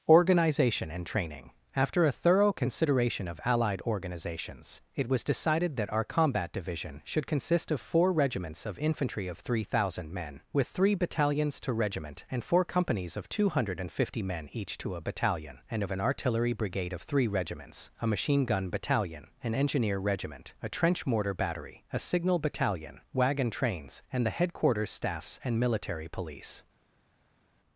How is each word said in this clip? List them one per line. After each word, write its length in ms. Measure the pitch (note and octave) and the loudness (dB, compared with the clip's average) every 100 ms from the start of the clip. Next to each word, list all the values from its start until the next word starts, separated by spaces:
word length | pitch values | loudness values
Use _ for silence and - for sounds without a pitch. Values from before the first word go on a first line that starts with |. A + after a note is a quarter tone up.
| - | 8
ORGANIZATION 800 | D#3+ F3 F3 E3 D3 B2+ - D#2+ | 8 8 4 4 4 2 2 -4
AND 160 | E2+ | -4
TRAINING 460 | F2 G#2+ E2 D2+ - _ _ | -2 -2 -2 -8 -14 _ _
After 300 | - C3+ F3+ | -2 0 4
a 60 | D#3 | 2
thorough 400 | - E3+ F#3+ G#3 | 4 4 6 4
consideration 760 | - D3+ - D#3 C3 A#2+ - F2+ | 2 -2 0 2 4 2 0 -6
of 120 | E2 | -4
allied 380 | A#2+ A#2+ A2 G2 | 0 2 2 0
organizations 960 | - G#2 F2+ F2 F2 E2 - C2+ - - _ | -2 -2 -2 -6 -6 -6 -8 -10 -10 -10 _
it 120 | - B2 | -6 0
was 160 | C3 | 0
decided 540 | - C3+ E3+ D#3 F3 B2 | 2 0 2 2 0 -2
that 160 | G#2 | -2
our 100 | A2 | -2
combat 480 | A2 - D#3+ G#2+ F2 | 0 2 2 2 -2
division 520 | G2 F2 E2+ D#2+ C#2 | -4 -4 -4 -6 -10
should 220 | - D#3 C3+ | -4 -4 0
consist 420 | D3 - E3+ - | -2 2 0 0
of 100 | D3 | -4
four 320 | - E3 F#3 | 0 2 4
regiments 540 | E3 C#3 G2 E2+ D#2 | 4 2 0 -4 -4
of 140 | A2 F#2 | -6 -2
infantry 480 | D#3 D#3 B2+ - F#2 | 0 2 0 0 -4
of 100 | E2+ | -6
three 260 | - A#2 | 0 0
thousand 480 | G#2 A#2 G2 F2 D#2+ | 2 2 2 -2 -4
men, 300 | F2+ D#2 C#2+ _ | -6 -6 -10 _
with 160 | C#3+ B2 | -2 0
three 280 | - G3 | 2 2
battalions 640 | G3+ F3+ - D3 D3 D3+ - | 2 -2 2 2 2 0 -2
to 140 | - | -2
regiment 520 | A2+ G#2 G2 D2+ C#2+ - | 0 0 0 -6 -10 -6
and 120 | B2 | -6
four 220 | - F3 | 2 2
companies 500 | F3+ F3+ F3 G#2 F2 | 2 0 0 0 -2
of 140 | G#2 - | -6 -4
two 200 | - G#3 | 0 2
hundred 420 | D3+ G2+ F2 F#2 | 2 0 -2 -4
fifty 320 | - B2 A#2 | 0 -2 0
men 260 | F#2+ E2+ D2+ | -2 -4 -6
each 240 | A#2 G2+ - | -6 -6 -6
to 160 | A#2 | -4
a 60 | F2 | -4
battalion, 580 | E2 - A2+ F2 D2+ C2+ - | -4 0 0 0 -6 -14 -6
and 140 | A2 | -4
of 80 | F#2+ | -2
an 100 | F#2+ | 0
artillery 520 | G#2+ C#3+ C3+ A#2 A#2+ | 0 0 0 0 0
brigade 400 | B2 G2+ F#2+ F2 | 0 -2 -2 -4
of 100 | F2 | -6
three 240 | - C#3+ A#2 | -2 0 2
regiments, 640 | G2 F2 D#2 C#2+ - - - | 0 -2 -8 -6 -6 -6 -2
a 60 | A2+ | 0
machine 380 | G#2+ - C#3+ | 0 2 2
gun 260 | A#2+ G2+ F#2+ | 4 0 0
battalion, 560 | G2 - B2+ F#2 D#2+ - _ | -4 0 0 0 -6 -14 _
an 100 | A#2 | -2
engineer 460 | A#2+ C#3+ C#3+ A2 G2 | 0 2 2 2 2
regiment, 560 | G2 G2 D#2 C#2 - - | 0 0 -4 -10 -16 -10
a 60 | A2 | -8
trench 360 | - E3 F3+ | 0 0 2
mortar 300 | - A2+ G2+ | 0 2 0
battery, 480 | F#2 F#2 D#2+ C#2+ - _ | 0 -2 -2 -8 -16 _
a 60 | B2+ | -2
signal 400 | - F3 F3 F3 | 0 2 2 2
battalion, 640 | D3 - B2 F2+ D2+ C2+ _ | 0 0 0 0 -6 -14 _
wagon 380 | C3 B2+ C3+ B2+ | 0 2 2 -2
trains, 500 | - B2+ F2 - - _ | 0 -2 -2 -6 -12 _
and 140 | B2+ | 0
the 100 | A2+ | 0
headquarters 540 | - F3 - D3 G#2+ G#2+ | 0 -2 2 2 2 0
staffs 500 | - G2+ E2 - - | -2 -2 -4 -6 -6
and 160 | C3 A#2 | -2 0
military 480 | B2 A2 - E2 D#2+ | 2 0 -2 -6 -6
police. 560 | - E2 C#2+ - - _ _ _ _ _ _ _ _ _ _ _ | -6 -6 -6 -6 -6 _ _ _ _ _ _ _ _ _ _ _